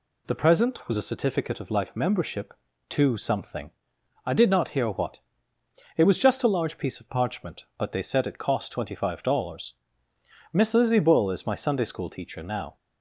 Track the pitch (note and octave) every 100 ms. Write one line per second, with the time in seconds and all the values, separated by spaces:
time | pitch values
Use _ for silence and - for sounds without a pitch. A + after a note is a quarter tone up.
0 | _ _ - B2 D#3+ E3+ B3 - - G#2
1 | - - C#3 - - B2+ G2+ G#2+ F#2+ A2+
2 | D#3 G3+ - - - - _ _ _ -
3 | C#3+ A2+ - G#2 - - D2 _ _ _
4 | _ _ - C#3 A3+ F#3 C#3 C#3 A#2 G2
5 | F2 - _ _ _ _ _ _ - -
6 | F3+ - C4 - A#3 F#3 D#3+ - C3+ -
7 | - B2+ B2 - F2 E2+ _ _ G2+ G2
8 | - C3+ G#2+ - - B2+ - - G#2+ G2
9 | G2 E2+ - C#3 F2 E2 - _ _ _
10 | _ _ _ - _ E3+ A3 A#3 A#3 A3+
11 | D#3+ C#3+ G2 F#2 - G#2 - C#3 A2+ -
12 | F2+ - F2 - E2+ G#2 D2 _ _ _